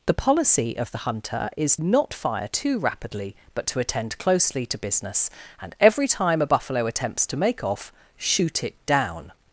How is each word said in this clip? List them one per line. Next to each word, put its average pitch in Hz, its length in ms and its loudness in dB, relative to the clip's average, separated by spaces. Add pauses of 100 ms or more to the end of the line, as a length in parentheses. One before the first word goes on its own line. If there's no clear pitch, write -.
The 180 60 4
policy 262 640 4
of 120 140 -4
the - 80 -8
hunter 113 560 -4
is 151 220 2
not 202 340 4
fire 107 400 -2
too 277 260 0
rapidly, 104 560 -4 (200)
but - 140 -2
to - 120 0
attend 113 380 -2
closely 175 480 2
to 113 120 -6
business, - 520 -2 (320)
and 92 180 -10
every 220 260 4
time 170 360 0
a 143 40 2
buffalo 127 400 2
attempts 113 420 -2
to 131 100 -6
make 208 260 0
off, 101 280 -4 (260)
shoot - 460 0
it - 120 -6 (100)
down. 85 460 0 (220)